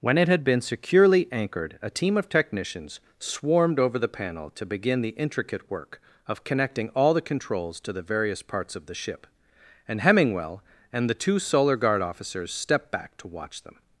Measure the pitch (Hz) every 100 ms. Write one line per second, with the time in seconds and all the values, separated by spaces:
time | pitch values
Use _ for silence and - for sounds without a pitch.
0 | 120 151 175 180 135 123 - 120 - 185
1 | 196 185 - 120 101 90 80 - 101 -
2 | 180 208 - 160 - 101 90 90 76 -
3 | _ _ - - 147 170 170 143 127 120
4 | 113 - 95 82 76 - 98 101 120 127
5 | 113 110 151 131 113 104 _ 92 71 -
6 | _ _ - 107 - 135 135 120 110 131
7 | 143 165 - 139 - 101 85 85 - 92
8 | 87 110 107 95 - 101 90 95 76 87
9 | - 85 - _ _ _ - _ - 110
10 | 160 208 135 92 80 92 _ _ _ 120
11 | 120 117 - 196 - 143 143 127 113 104
12 | 90 - - - 85 - - 147 _ 92
13 | - - 92 82 85 - - _ _ _